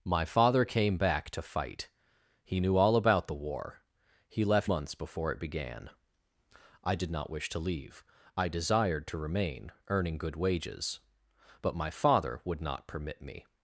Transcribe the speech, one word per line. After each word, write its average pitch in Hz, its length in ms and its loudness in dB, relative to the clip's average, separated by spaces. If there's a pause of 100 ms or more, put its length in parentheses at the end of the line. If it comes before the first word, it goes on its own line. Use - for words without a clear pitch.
"My 85 220 2
father 123 400 6
came 104 320 2
back 80 340 0
to - 100 -6
fight. - 480 -8 (540)
He 92 160 -2
knew 95 160 4
all 101 200 6
about 107 320 4
the 78 60 -6
war; 73 500 -8 (440)
he - 160 -2
left 104 280 2
Months 80 300 -2
before 80 380 -4
it - 60 -6
began. 69 520 -8 (920)
I 92 120 0
did 87 160 -2
not 78 200 -4
wish 76 200 -6
to - 80 -6
leave. 80 460 -4 (320)
I 90 120 0
desired 85 600 0
to 85 100 -6
remain, 78 540 -4 (160)
earning 87 300 0
good 80 180 -4
wages. 82 640 -2 (600)
But - 140 -2
my 85 160 -2
father 92 540 2
would 80 160 -2
not 71 260 -6
permit 76 340 -8
me." - 260 -14 (160)